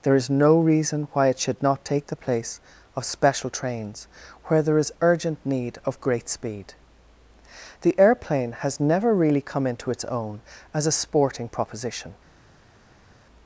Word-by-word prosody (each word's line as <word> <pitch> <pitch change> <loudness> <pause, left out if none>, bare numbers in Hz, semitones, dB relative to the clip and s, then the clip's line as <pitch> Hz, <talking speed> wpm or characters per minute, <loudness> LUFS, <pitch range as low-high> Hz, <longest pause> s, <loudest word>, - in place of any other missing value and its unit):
There 135 -2 +4
is 135 -1 +1
no 145 +3 +6
reason 155 -2 +2
why 135 -1 +3
it 130 0 +2
should 130 -1 -3
not 140 -1 +1
take 145 0 -3
the 155 - -8
place 115 -4 -4 0.3
of - - -5
special 135 -2 +1
trains 115 -5 -7 0.4
where 155 -1 +3
there 155 0 +3
is 150 - 0
urgent 170 -3 +1
need 130 -3 -4
of 135 - -5
great 120 -4 -2
speed. 105 -6 -7 1.1
"The 170 - +1
airplane 155 - +4
has 140 +4 -4
never 175 +10 +3
really 150 -6 +3
come 140 -1 -3
into 125 0 -5
its 120 - -4
own 110 -3 -7 0.3
as 155 +1 0
a - - +3
sporting 140 -5 +1
proposition. - - -7
140 Hz, 155 wpm, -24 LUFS, 125-155 Hz, 1.1 s, no